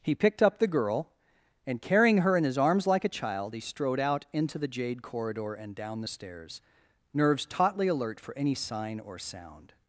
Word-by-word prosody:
He 150 - 0
picked 210 +5 +3
up 205 -2 +6
the 225 - +4
girl 145 - -1 0.5
and 125 -3 -5
carrying 215 - +6
her 190 +1 +4
in 175 - +3
his 135 -2 0
arms 175 +8 +4
like 190 +1 +3
a - - +2
child, 100 - -5
he 115 - -7
strode 130 +3 -3
out 145 +1 0
into 155 +1 -1
the 145 -2 -3
jade 125 -2 -5
corridor 110 -2 -6
and 105 -1 -13
down 110 +1 -8
the 110 - -8
stairs, 85 -7 -11 0.5
nerves 150 -1 +3
tautly 190 +1 +1
alert 120 -11 -2
for - - -13
any 140 -1 +1
sign 110 -3 -5
or 105 -2 -13
sound. 85 -5 -12
130 Hz, 200 wpm, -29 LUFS, 110-175 Hz, 0.5 s, up